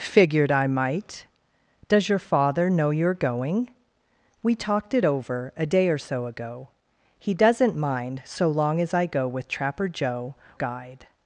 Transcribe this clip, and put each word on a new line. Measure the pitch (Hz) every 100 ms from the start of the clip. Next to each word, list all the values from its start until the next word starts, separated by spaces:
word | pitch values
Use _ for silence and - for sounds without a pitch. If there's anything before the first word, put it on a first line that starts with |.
"Figured | - 208 175 151 143
I | 139 135
might." | 131 131 165 - - - _ _ _ _ _ -
"Does | 208 190
your | 196
father | - 151 139 143 180
know | 175 147
you're | 151 170
going?" | 180 135 120 131 202 247 _ _ _ _ _ _ _
"We | 226
talked | 226 - 208 -
it | 262
over | 175 139 123 123 127
a | -
day | 156 185 185
or | 147
so | - 127
ago. | 120 117 117 120 131 _ _ _ _ _
He | -
doesn't | 185 220 233 247
mind | 151 147 127 123 131
so | - - 170
long | 151 151 160
as | 170
I | 180
go | 175 139 127
with | 127 -
Trapper | - 139 - 196
Joe | - 131 123 123 - -
guide." | - 127 123 127 131 - _